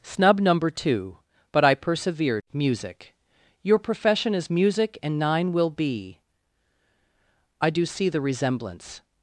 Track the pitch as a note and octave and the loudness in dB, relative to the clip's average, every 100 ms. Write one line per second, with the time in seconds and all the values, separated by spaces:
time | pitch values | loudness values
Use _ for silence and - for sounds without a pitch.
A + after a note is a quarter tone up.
0 | - - F#3+ G3+ G3 E3+ D#3+ - E3 A2+ | -12 2 4 4 4 2 0 -2 -2 -2
1 | F#2+ F2+ _ _ _ D3+ C#3+ C#3 - E3 | -4 -16 _ _ _ 4 4 4 -2 -2
2 | F#3+ D#3 D3+ A2 _ C#3+ C#3+ A#2 F#2+ - | -4 -2 -2 -2 _ -2 0 0 -6 -16
3 | - _ _ _ _ _ F#3 G#3+ A3 A3 | -20 _ _ _ _ _ 0 0 0 -2
4 | A3 G#3+ A#3 F#3+ - E3+ G3 G3+ A3 - | 0 0 0 -2 0 2 2 2 -4 -4
5 | D3 D3+ D3+ D#3+ F3+ E3+ E3 D3+ D3+ A2+ | -6 -2 0 0 0 0 0 0 -4 -4
6 | F#2+ - _ _ _ _ _ _ _ _ | -10 -18 _ _ _ _ _ _ _ _
7 | _ _ _ _ _ _ D#3 D#3+ E3+ - | _ _ _ _ _ _ -2 0 -4 -2
8 | F#3+ D#3 C#3 B2+ C3 B2+ A2 F2 - - | -2 0 -2 -2 -2 -2 -6 -14 -18 -20
9 | _ _ | _ _